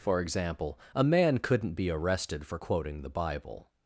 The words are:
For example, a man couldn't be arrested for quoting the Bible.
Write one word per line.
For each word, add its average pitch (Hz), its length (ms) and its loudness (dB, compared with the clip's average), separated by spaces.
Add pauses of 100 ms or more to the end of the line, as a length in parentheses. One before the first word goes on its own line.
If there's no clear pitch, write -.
For 92 180 2
example, 85 600 -4 (160)
a 135 80 2
man 156 360 4
couldn't 110 340 0
be 90 180 -2
arrested 82 560 -2
for 85 100 -8
quoting 76 460 -2
the 67 80 -10
Bible. 69 600 -6 (140)